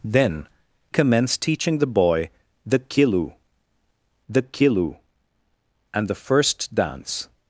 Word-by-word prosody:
Then 110 - +1 0.4
commenced 125 -4 +2
teaching 160 0 0
the 145 - +2
boy 85 -8 +1 0.3
the 130 - +2
kilu 125 - +1 1.0
the 130 +4 +2
kilu 125 - +1 1.0
and 105 0 -1
the 100 - -3
first 140 +1 +1
dance. - - -3
125 Hz, 105 wpm, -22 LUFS, 100-140 Hz, 1.0 s, commenced